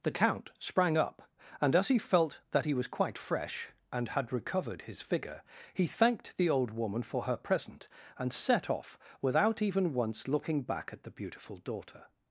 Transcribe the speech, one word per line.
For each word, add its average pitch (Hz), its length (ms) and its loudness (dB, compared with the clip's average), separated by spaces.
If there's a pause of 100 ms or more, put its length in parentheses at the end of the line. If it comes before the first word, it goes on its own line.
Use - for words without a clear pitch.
The 147 80 0
count 156 460 0
sprang 170 400 2
up, - 320 -2 (300)
and 143 160 2
as 190 140 4
he 254 100 4
felt 165 420 2 (100)
that 139 140 2
he 151 80 0
was 127 140 0
quite - 300 -2
fresh, - 520 -4 (220)
and 120 180 -2
had 131 240 -2
recovered 127 500 -4
his - 180 -12
figure, 80 420 -4 (300)
he 185 120 2
thanked - 520 2
the 175 120 4
old 131 220 2
woman 113 320 -2
for 123 200 -4
her 123 140 -2
present, - 500 -4 (300)
and 127 140 -2
set - 380 0
off - 280 -4 (240)
without 165 400 4
even 190 320 2
once 113 340 0
looking 147 360 0
back 87 300 -4
at - 100 -14
the 107 80 -12
beautiful 101 460 -10
daughter. 98 480 -10 (240)